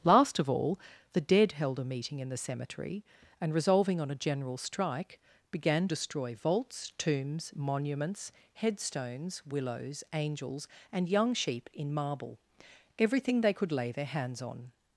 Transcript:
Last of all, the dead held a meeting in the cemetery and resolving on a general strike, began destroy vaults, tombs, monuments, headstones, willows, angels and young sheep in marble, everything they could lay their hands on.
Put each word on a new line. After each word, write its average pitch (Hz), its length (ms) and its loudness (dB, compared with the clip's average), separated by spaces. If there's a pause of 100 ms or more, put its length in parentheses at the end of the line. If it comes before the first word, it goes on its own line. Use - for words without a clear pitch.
Last 220 360 8
of 135 100 0
all, 135 300 0 (340)
the 180 80 2
dead 196 300 6
held 143 260 -2
a 131 80 -4
meeting 131 340 -6
in 131 100 -6
the 127 80 -4
cemetery 127 640 -6 (360)
and 156 140 0
resolving 190 480 4
on 139 80 -2
a 143 60 -4
general 135 420 -2
strike, - 640 -4 (300)
began 165 360 2
destroy 135 480 -4
vaults, - 640 0
tombs, 147 580 -2
monuments, 143 760 -4 (220)
headstones, 151 920 -4
willows, 131 680 -4
angels 147 560 -4 (240)
and 180 160 0
young 214 260 4
sheep 123 400 -4
in 147 200 -4
marble, 143 440 -4 (600)
everything 240 440 2
they 208 120 4
could 175 180 -2
lay 123 200 -2
their 143 140 -6
hands 127 360 -4
on. 120 300 -10 (240)